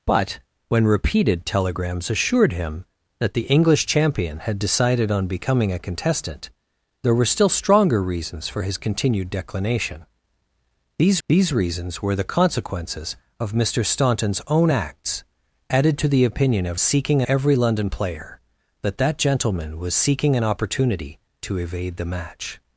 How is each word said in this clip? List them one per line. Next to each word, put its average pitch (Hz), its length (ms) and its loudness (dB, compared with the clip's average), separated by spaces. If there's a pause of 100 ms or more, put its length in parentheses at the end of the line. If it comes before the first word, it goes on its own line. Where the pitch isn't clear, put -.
But, - 340 0 (280)
when 117 180 2
repeated 107 600 2
telegrams 90 640 -2
assured 180 440 2
him 82 320 -6 (340)
that 113 140 -2
the 123 80 -2
English 156 440 4
champion 101 540 0
had 107 180 -4
decided 117 540 0
on 98 160 0
becoming 104 440 0
a 90 80 -4
contestant, - 720 -6 (540)
there 120 120 4
were 120 100 4
still 196 240 2
stronger 190 520 2
reasons 87 460 -6
for 104 160 -6
his 95 140 -4
continued 104 520 -2
declination. 98 760 -4 (920)
These 180 300 2
these 170 260 2
reasons 87 480 -2
were 101 140 0
the 95 100 -2
consequences 95 920 -4 (220)
of 104 140 -4
Mister 113 300 0
Staunton's 113 640 0
own 160 220 2
acts, 104 560 -4 (460)
added 147 300 4
to 156 80 0
the 135 160 4
opinion 117 420 2
of 87 140 -4
seeking 143 460 2
every 139 300 2
London 113 340 2
player, 87 500 -6 (420)
that 101 160 -2
that 147 200 0
gentleman 92 600 0
was 90 160 -4
seeking 143 420 2
an 117 80 2
opportunity 104 720 -2 (240)
to 98 160 -4
evade 87 380 -4
the 87 100 -6
match. 85 540 -8 (160)